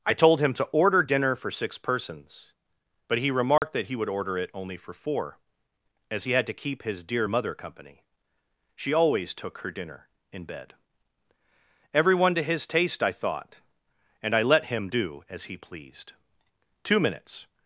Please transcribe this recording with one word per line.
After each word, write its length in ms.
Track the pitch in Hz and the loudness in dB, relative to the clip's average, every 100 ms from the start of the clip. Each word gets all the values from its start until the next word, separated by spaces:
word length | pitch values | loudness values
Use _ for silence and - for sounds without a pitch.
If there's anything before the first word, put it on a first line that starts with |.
I 120 | - | 0
told 260 | 220 160 156 | 6 6 8
him 120 | 143 | 2
to 100 | 120 131 | 0 0
order 320 | 151 190 185 | 4 4 4
dinner 340 | 139 139 135 127 | 2 2 2 0
for 140 | 104 | -4
six 280 | - 113 - | -4 -6 -4
persons, 760 | - 127 - 78 71 - - _ _ _ _ _ _ | -4 -4 -6 -14 -16 -20 -20 _ _ _ _ _ _
but 100 | 117 | 0
he 120 | 139 | 2
remarked 440 | 127 123 151 151 | 0 4 2 2
that 140 | 127 98 | -4 -4
he 80 | 123 | -4
would 120 | 107 | -2
order 300 | 98 95 92 | -2 -2 -4
it 120 | 92 | -4
only 240 | 98 92 92 | -6 -8 -10
for 160 | - | -14
four, 460 | 87 147 135 76 - _ _ _ _ _ _ _ | -10 -4 -4 -4 -10 _ _ _ _ _ _ _
as 140 | 107 | -6
he 80 | 127 | 0
had 140 | 127 117 | 0 0
to 80 | |
keep 300 | - 143 135 | -6 -8 -6
his 200 | 113 92 | -6 -8
dear 240 | 82 120 107 | -4 -2 0
mother 260 | 113 110 | 0 -2
company; 520 | 78 85 - 71 69 _ _ _ _ _ _ _ - | -8 -12 -14 -20 -20 _ _ _ _ _ _ _ -10
she 160 | 139 | 0
always 420 | 156 165 113 87 | 4 4 2 -2
took 240 | - 92 - | -8 -10 -8
her 140 | 95 | -10
dinner 340 | 87 82 69 _ _ _ | -8 -10 -12 _ _ _
in 120 | 98 | -14
bed. 300 | 82 78 64 - _ _ _ _ _ _ _ _ _ _ _ | -10 -12 -14 -20 _ _ _ _ _ _ _ _ _ _ _
Everyone 440 | 147 165 185 180 175 | 2 4 6 4 2
to 80 | |
his 200 | 143 165 | -2 -2
taste, 380 | - 165 175 - | 0 0 0 0
I 80 | 101 | 0
thought, 460 | 92 101 76 - - _ _ _ _ _ _ | 0 -4 -4 -10 -20 _ _ _ _ _ _
and 140 | 110 110 | 0 2
I 60 | |
let 240 | 117 156 - | 4 2 2
him 220 | 117 95 | -6 -2
do 360 | 120 92 71 - | -2 -2 -6 -14
as 140 | 90 | -12
he 120 | - 90 | -12 -14
pleased. 560 | - 87 69 - - _ _ _ _ _ _ _ | -14 -16 -16 -18 -20 _ _ _ _ _ _ _
Two 160 | - 208 | 2 4
minutes 480 | 131 87 - - - _ | 4 -2 -12 -16 -16 _